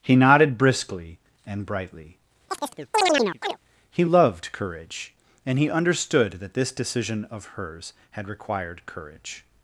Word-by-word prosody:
He 130 - +4
nodded 135 +1 +7
briskly 95 -10 -1 0.3
and 100 -1 -9
brightly. 90 -4 -10 1.7
He 175 - +1
loved 170 - +3
courage, - - -10 0.3
and 130 0 -2
he 150 +2 +2
understood 165 - +1
that 100 - -14
this 130 0 -2
decision 115 -4 -5
of 110 -4 -14
hers 80 +1 -12 0.2
had 105 -2 -12
required 100 -5 -9
courage. - - -14
110 Hz, 120 wpm, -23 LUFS, 95-130 Hz, 1.7 s, nodded